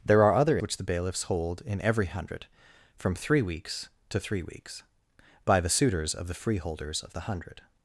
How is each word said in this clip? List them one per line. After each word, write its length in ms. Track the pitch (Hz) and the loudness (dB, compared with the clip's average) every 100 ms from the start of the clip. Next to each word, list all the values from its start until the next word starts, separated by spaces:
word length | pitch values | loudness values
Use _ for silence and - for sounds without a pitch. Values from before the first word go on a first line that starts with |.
There 200 | - 107 | 6 8
are 100 | 104 | 8
other 240 | 98 151 113 | 6 4 2
which 160 | 104 - | -2 -6
the 80 | |
bailiffs 400 | 98 87 90 - | -4 -2 -2 -6
hold 380 | - 92 82 87 | -2 -2 -2 -6
in 160 | - 98 | -6 0
every 260 | 98 113 90 | 2 2 0
hundred, 400 | 92 80 85 - _ - - _ _ | -4 -8 -12 -14 _ -20 -20 _ _
from 160 | 98 | -2
three 260 | 90 - 151 | -2 2 2
weeks 480 | 95 80 - - - _ _ | 2 -6 -8 -12 -14 _ _
to 100 | 101 | -6
three 240 | - 101 | -4 -6
weeks, 400 | 82 - - - _ _ _ _ _ _ - | -6 -14 -16 -18 _ _ _ _ _ _ 4
by 140 | 95 | 4
the 100 | 85 | 4
suitors 460 | - 139 90 78 - | 2 2 2 -4 -6
of 100 | 87 | -8
the 80 | |
freeholders 720 | 87 - 104 82 78 73 78 | -6 -2 -2 -4 -8 -8 -8
of 100 | - | -8
the 80 | - | -10
hundred. 400 | 101 90 - - _ _ | -6 -8 -8 -20 _ _